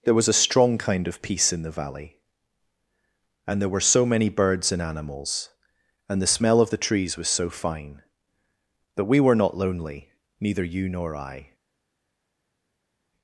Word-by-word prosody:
There 120 - +4
was 115 0 +3
a 110 - +3
strong 125 -1 +5
kind 95 -5 -3
of 85 - -8
peace 100 -4 +2
in 85 - -6
the 80 0 -9
valley, 75 -1 -11 1.3
and 100 0 -3
there 100 - -1
were 100 +1 -2
so 125 +6 +6
many 110 -3 +1
birds 95 -3 +1
and 90 -2 -3
animals, 75 -4 -6 0.6
and 100 -1 -2
the 95 - -3
smell 115 +4 +4
of 115 - +3
the 110 - -3
trees 95 -9 -2
was 85 -1 -6
so 85 0 +1
fine, 75 -5 -9 0.9
that 100 - -2
we 135 +7 +4
were 130 -3 +5
not 100 -5 +1
lonely, 85 -7 -6 0.3
neither 100 -2 -3
you 95 +2 -5
nor 85 -4 -7
I." 70 -1 -13
95 Hz, 165 wpm, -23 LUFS, 80-105 Hz, 1.3 s, so